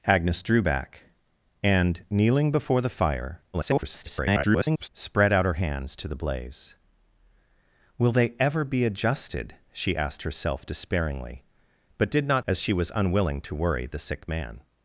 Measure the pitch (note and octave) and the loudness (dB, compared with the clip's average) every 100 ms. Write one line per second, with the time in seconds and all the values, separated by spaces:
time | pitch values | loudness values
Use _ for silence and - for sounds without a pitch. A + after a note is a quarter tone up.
0 | - F#2+ E2+ F2 - A#2 E2+ C2+ - - | 4 2 2 -2 2 2 2 -2 -4 -18
1 | _ _ _ _ _ _ G2+ F#2+ F2+ E2+ | _ _ _ _ _ _ 2 4 4 0
2 | - G2+ A2 C#3 D3 D3 - B2+ B2 - | -2 2 4 4 2 0 2 0 0 0
3 | E2 C2 B1+ - _ D#2+ - - - - | 0 0 -6 -12 _ -4 0 0 0 -8
4 | - - C#2+ G2+ E2+ G#2+ D3+ D#3 - - | -6 -4 0 0 2 2 2 -2 -4 -8
5 | - G#2 G2+ G2 F#2 E2 E2 C#2 C2+ - | -4 2 4 4 2 0 -2 -2 -6 -8
6 | F2+ C#2 D#2 C2 B1 - - - _ _ | -8 -6 -4 -4 -8 -12 -14 -16 _ _
7 | _ _ _ _ _ _ _ _ _ - | _ _ _ _ _ _ _ _ _ 0
8 | A#2+ A#2 A#2+ - C3+ D#3 C#3 C3 A#2 G2 | 2 4 2 2 0 0 -2 0 0 0
9 | A2 C#3 - C2+ A1+ - _ - - D#2+ | -2 -2 -4 -6 -8 -14 _ -6 -2 0
10 | D2 - - - E2 C2+ - F2+ - F2+ | -2 -4 -6 -4 -4 -4 -6 -8 -2 0
11 | D#2 C#2 B1 B1 _ _ _ _ _ - | 0 -4 -8 -14 _ _ _ _ _ -2
12 | G#2 D3 C#3+ C3+ - G2 - F2+ E2+ - | 2 2 2 0 0 0 2 0 0 0
13 | F#2+ G2 F2 C#2+ - D2 E2+ C2 B1+ D2 | 2 2 2 -2 -6 -2 0 -2 -4 -6
14 | - - - D#2+ B1 A1 _ _ | -6 -6 -4 -6 -6 -12 _ _